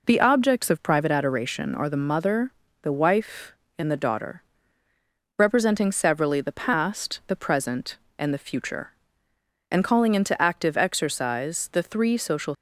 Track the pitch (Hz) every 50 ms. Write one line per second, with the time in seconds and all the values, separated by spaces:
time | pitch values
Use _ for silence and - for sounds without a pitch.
0 | _ - 240 - - 247 277 269 240 269 254 240 - - 170 - - - 156 147
1 | 151 156 147 143 139 139 131 120 120 131 - - 143 139 127 - 143 147 143 139
2 | 143 147 151 160 165 196 214 226 247 262 _ _ _ _ _ _ - 151 143 139
3 | 156 170 196 220 220 - - - - - _ _ _ _ _ - 165 151 151 143
4 | 147 123 110 107 - - - 175 _ _ _ _ _ _ _ _ _ _ _ _
5 | _ _ _ _ _ _ _ - 208 208 247 247 220 220 208 202 208 196 196 -
6 | - 165 156 156 156 147 143 143 135 - - - - - 240 160 156 185 214 -
7 | - - - - _ - 190 - - - 156 139 - 131 123 123 - - - _
8 | _ _ _ - 147 147 143 139 - - - 135 - - - - - - _ _
9 | _ _ _ _ _ _ _ _ _ _ _ _ _ _ - 180 190 - 233 233
10 | 233 226 208 196 202 - - - 165 175 170 _ - 160 151 - 185 185 - -
11 | 160 147 - - 131 123 120 117 135 156 170 - - - - 180 170 - - 214
12 | 226 226 233 233 - - 156 147 - - 143 _